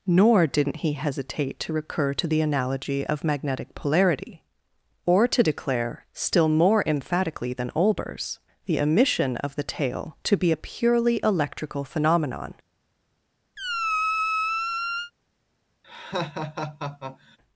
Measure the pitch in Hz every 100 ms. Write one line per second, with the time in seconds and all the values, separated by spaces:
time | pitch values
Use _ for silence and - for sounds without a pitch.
0 | - 170 214 220 160 - 135 139 160 143
1 | 147 135 135 - 135 - - 156 151 -
2 | 139 139 156 156 156 143 127 135 - 139
3 | - 151 160 147 147 131 - - 143 156
4 | 190 143 - - _ _ _ _ _ _
5 | - 180 240 - 160 147 - 127 117 -
6 | _ - - 185 156 156 175 220 - 147
7 | - 180 180 - 123 123 123 - 202 202
8 | - - - - _ _ - 151 147 165
9 | 269 - 135 123 143 - - - 135 -
10 | - - - 180 170 156 - - 233 240
11 | 233 233 214 180 151 - 151 143 139 160
12 | 156 170 147 71 - - _ _ _ _
13 | _ _ _ _ _ - 1077 1077 1077 1077
14 | 1077 1077 1077 1077 1077 1077 1077 1077 1077 1077
15 | 1077 _ _ _ _ _ _ _ - -
16 | - 185 156 175 151 - 147 - 143 -
17 | 135 135 _ _ _